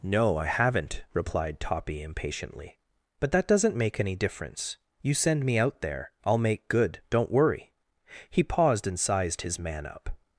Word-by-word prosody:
"No, 105 -1 +3
I 80 0 -3
haven't," 120 - +1
replied 75 -2 -3
Toppy 75 0 -5
impatiently. 75 -1 -9 0.4
"But 145 - -1
that 180 +1 +4
doesn't 210 0 +5
make 110 -2 -1
any 95 -2 0
difference. - - -4 0.3
You 140 - +2
send 155 0 +3
me 125 -4 +2
out 135 +5 +1
there; 70 -5 -6
I'll 105 +3 +3
make 110 -2 0
good, 115 +1 +2
don't 120 0 +2
worry." 140 +6 +3 0.6
He 180 - +4
paused 145 - +2
and 90 -2 -4
sized 90 -3 +1
his 85 0 -3
man 80 -3 -7
up. - - -13
105 Hz, 170 wpm, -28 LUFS, 85-130 Hz, 0.6 s, doesn't